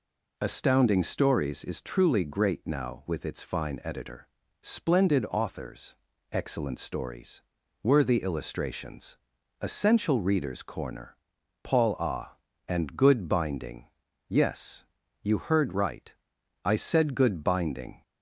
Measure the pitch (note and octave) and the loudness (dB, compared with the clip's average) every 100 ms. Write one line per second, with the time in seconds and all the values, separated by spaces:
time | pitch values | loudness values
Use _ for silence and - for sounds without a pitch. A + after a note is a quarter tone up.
0 | _ _ _ _ G#2+ - C#3 C3 B2 F#2+ | _ _ _ _ -4 0 2 4 4 4
1 | E2+ - C#3 A#2+ C#2+ C#2+ - - - - | 2 2 2 2 0 -6 -8 -10 -4 2
2 | F#3 A#2 D#2 F#2+ G#2 F2+ - C#2+ B1 B1 | 4 2 0 0 0 0 -4 -4 -4 -8
3 | D2 E2 D#2+ - - E2+ D#2 C#2 E2 C2 | -6 -4 -4 -8 -6 -4 -2 -4 -6 -8
4 | A#1 A#1+ - _ _ _ - - - F3 | -10 -14 -18 _ _ _ -12 -6 0 2
5 | F#3+ C#3+ G#2+ G2+ G#2+ - A#1+ A1+ - _ | 4 2 2 -2 -2 -6 -12 -14 -20 _
6 | _ _ _ G2+ - - C#2 B1+ - D#2 | _ _ _ -6 -4 -6 -4 -6 -6 -6
7 | B1+ A#1+ A#1 - _ _ _ _ - D3 | -6 -10 -16 -20 _ _ _ _ 2 4
8 | A#2+ A#2+ F#2 D#2+ - - C#2 - A#1+ A#1+ | 4 2 2 -2 -4 -4 -4 -6 -12 -14
9 | - - _ _ _ _ - - G#3 A3+ | -16 -20 _ _ _ _ -8 0 4 4
10 | - B2+ F#2 G2 C#2 B1 - - C2+ A1+ | 4 2 2 0 -2 -8 -10 -8 -6 -8
11 | A#1 _ _ _ _ _ - C3 A2+ F#2 | -14 _ _ _ _ _ -2 2 2 0
12 | E2+ B1+ A#1 _ _ _ - F2 D2+ D#2+ | -4 -4 -8 _ _ _ 0 2 2 4
13 | C#3 B2+ E2+ F#2 D#2 C2+ A#1+ A#1 - _ | 6 6 2 0 0 -4 -6 -12 -18 _
14 | _ _ _ A2 A#2 - - - _ _ | _ _ _ 2 2 -2 -12 -14 _ _
15 | _ _ G#2 G#2 - D#3+ B2+ F#2+ F#2+ A1+ | _ _ 0 0 2 0 2 0 -2 -4
16 | - _ _ _ _ _ G2 G#2+ - E3 | -16 _ _ _ _ _ 0 0 2 2
17 | D#3 C3 B2+ F2+ D2+ F2+ E2 B1+ A#1+ G#1 | 2 4 2 4 0 2 0 -2 -8 -14
18 | _ _ | _ _